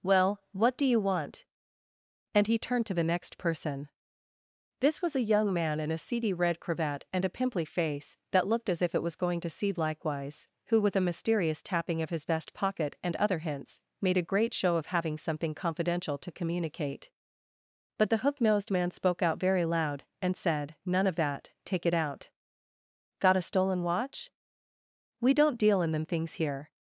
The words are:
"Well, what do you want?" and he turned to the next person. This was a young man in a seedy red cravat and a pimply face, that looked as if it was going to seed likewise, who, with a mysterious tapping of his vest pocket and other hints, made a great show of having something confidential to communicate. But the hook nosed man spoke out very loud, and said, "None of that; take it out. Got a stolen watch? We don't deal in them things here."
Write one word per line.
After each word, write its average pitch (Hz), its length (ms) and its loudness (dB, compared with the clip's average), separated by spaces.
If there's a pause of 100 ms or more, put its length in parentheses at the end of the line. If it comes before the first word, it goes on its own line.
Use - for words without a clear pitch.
"Well, 190 360 4 (120)
what 220 260 2
do 285 80 2
you 247 140 4
want?" 190 460 -2 (880)
and 208 140 4
he 226 100 2
turned 240 300 -2
to 190 80 -4
the 165 80 2
next 170 340 -2
person. 151 520 -2 (880)
This 294 200 2
was 339 160 -2
a 240 140 0
young 208 240 2
man 160 260 0
in 156 120 -2
a 160 60 -2
seedy 226 360 -2
red 170 260 0
cravat 151 540 -4
and 185 100 0
a 190 60 0
pimply 214 360 -2
face, 151 520 -4 (140)
that 185 160 2
looked 226 200 0
as 175 140 0
if 175 140 -2
it - 80 2
was 170 120 -2
going 175 260 -2
to 170 80 -4
seed 196 280 -2
likewise, 147 720 -4 (200)
who, 226 120 4
with 196 160 2
a 190 60 4
mysterious 180 600 0
tapping 170 400 -2
of 160 60 -2
his 165 160 -4
vest 160 300 -2
pocket 190 500 -2
and 175 120 -2
other 190 240 0
hints, 151 420 -6 (180)
made 185 160 2
a 170 140 0
great 214 240 0
show 175 240 2
of 156 80 -2
having 165 320 -2
something 156 360 -4
confidential 170 600 -2
to - 160 -10
communicate. 165 800 -4 (880)
But 208 100 4
the 220 100 0
hook 262 220 0
nosed 214 300 2
man 180 220 0
spoke - 300 0
out 165 160 0
very 185 280 2
loud, 160 400 -2 (160)
and 185 120 0
said, 156 420 -2 (100)
"None 185 220 2
of 165 80 0
that; 143 360 -2 (140)
take - 180 -2
it 170 100 2
out. 156 360 -4 (880)
Got 190 160 6
a 185 60 2
stolen 185 400 0
watch? 180 480 -4 (880)
We 254 140 4
don't 294 240 4
deal 208 240 4
in 165 100 0
them 156 140 -2
things 165 300 -4
here." 143 340 -4 (180)